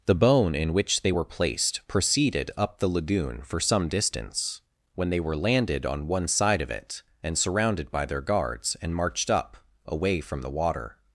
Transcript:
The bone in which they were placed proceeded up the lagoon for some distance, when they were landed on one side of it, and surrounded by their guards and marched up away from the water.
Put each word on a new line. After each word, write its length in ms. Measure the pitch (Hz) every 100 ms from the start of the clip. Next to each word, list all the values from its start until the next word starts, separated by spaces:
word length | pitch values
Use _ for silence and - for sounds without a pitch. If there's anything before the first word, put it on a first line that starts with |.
| -
The 80 |
bone 400 | 87 117 139 92
in 180 | 73 80
which 300 | 87 101 -
they 100 | 98
were 140 | 87
placed 560 | 78 - 85 - - - -
proceeded 640 | 101 - - 143 73 65 -
up 220 | 104 -
the 100 | 98
lagoon 540 | 87 80 98 69 64
for 180 | 76 85
some 280 | - 104 82
distance, 720 | 90 - - 53 - - - _ _ _
when 160 | - 90
they 100 | 87
were 160 | 80 78
landed 480 | 101 127 107 71
on 220 | 64 71 76
one 220 | 92 87
side 340 | - 101 98
of 80 | 67
it, 320 | 55 - - _ _
and 140 | 80 82
surrounded 520 | 92 98 113 95 76
by 160 | 71 69
their 160 | 69
guards 540 | 69 101 64 58 - -
and 120 | 85
marched 360 | 85 87 - -
up 280 | 101 - - _ _ -
away 360 | 80 95 87
from 200 | - 73
the 80 | 64
water. 480 | 71 85 71 57 - _